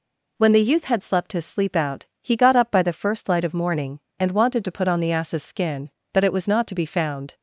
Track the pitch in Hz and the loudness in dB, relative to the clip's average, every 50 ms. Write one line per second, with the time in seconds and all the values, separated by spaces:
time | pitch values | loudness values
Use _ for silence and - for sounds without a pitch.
0 | _ _ _ _ _ _ _ _ 220 220 214 220 214 220 294 330 - - 254 202 | _ _ _ _ _ _ _ _ 4 6 6 4 4 4 2 0 0 0 -2 -2
1 | - - 196 180 - _ - 170 156 - - - 196 190 - 175 151 143 139 - | -2 -2 -2 -2 -2 _ -6 -6 -6 -4 -4 -2 -2 0 0 -2 -2 -2 -6 -10
2 | - _ _ _ _ - 233 226 247 254 262 247 233 _ - 190 175 180 165 - | -12 _ _ _ _ -4 2 4 4 4 6 4 2 _ 2 2 2 0 -4 -2
3 | - 202 220 - - - 175 175 175 165 170 170 170 175 170 147 143 135 139 147 | -2 -2 -2 -2 -2 -2 -2 0 0 -2 -4 -2 -2 -2 -2 -2 -4 -6 -10 -14
4 | _ _ _ _ 185 185 180 202 226 254 247 233 202 190 - - 185 185 175 170 | _ _ _ _ -4 -2 2 2 0 2 0 -2 -4 -4 -4 -2 0 0 0 0
5 | 170 165 165 160 165 - - 156 - - - - 180 165 147 139 143 - _ _ | 0 0 -2 -2 -4 -4 -6 -8 -8 -8 -6 -4 -4 -4 -4 -6 -10 -12 _ _
6 | _ _ - 190 196 190 - 185 - 208 208 226 233 - 190 175 165 - - 180 | _ _ 0 2 2 2 0 0 -2 0 0 0 -2 -2 -4 -6 -6 -4 -2 -4
7 | 160 151 143 139 139 143 _ _ | -4 -2 -4 -8 -10 -12 _ _